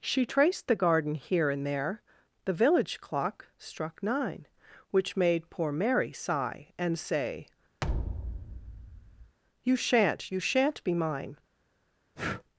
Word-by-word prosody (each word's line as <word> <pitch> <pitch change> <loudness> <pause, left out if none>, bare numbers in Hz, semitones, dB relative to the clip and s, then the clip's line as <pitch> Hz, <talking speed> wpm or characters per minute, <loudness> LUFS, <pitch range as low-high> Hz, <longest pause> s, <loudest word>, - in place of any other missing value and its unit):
She 260 -2 +2
traced 285 +9 +3
the 235 - +4
garden 160 -6 +3
here 155 0 +1
and 140 0 -3
there, 145 +8 -2 0.4
The 190 - +1
village 255 - +3
clock - - -3
struck 160 +3 -8
nine; 245 +8 -2 0.4
Which 190 -1 +1
made 170 -3 +2
poor 160 -3 -2
Mary 220 - +1
sigh, - - -3
and 175 -2 -1
say, 480 - -3 2.1
'You 255 0 +4
shan't, 235 -4 +3
you 185 0 -3
shan't 265 - +2
be 180 - +1
mine! 155 -4 -2
180 Hz, 120 wpm, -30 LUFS, 160-245 Hz, 2.1 s, the